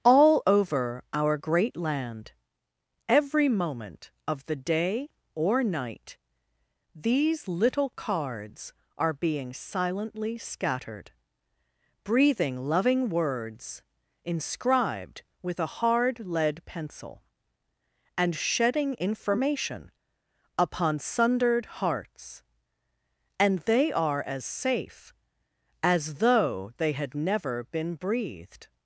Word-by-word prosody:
All 290 +5 +9
over 140 -12 +2
our 150 0 +2
great 170 - +1
land 130 -9 -4 0.8
every 290 +4 +5
moment 145 - -3 0.2
of 145 -3 -4
the 155 - -1
day 175 - -1 0.3
or 200 +12 +2
night 145 - -4 0.8
these 280 - +1
little 245 +10 +1
cards 135 - -5 0.2
are 165 -1 +1
being 145 -4 -3
silently 215 - -4
scattered, 115 - -5 0.9
breathing 215 - +2
loving 250 - +3
words 130 - -3 0.4
inscribed 210 - -1 0.2
with 180 0 -5
a 160 - -3
hard 235 0 +2
lead 165 -2 -1
pencil, 155 -4 -10 1.0
and 175 -1 +2
shedding 260 - +2
information 220 +8 -1 0.7
upon 165 -2 +1
sundered 240 - +2
hearts, - - -4 1.0
and 195 -2 +4
they 240 - +3
are 150 - 0
as 135 -1 -6
safe 260 -1 -3 0.7
as 160 -4 +2
though 210 - +3
they 155 -2 +1
had 140 -2 -5
never 145 - -2
been 165 +4 -4
breathed. 180 - -5
175 Hz, 95 wpm, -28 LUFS, 150-235 Hz, 1.0 s, All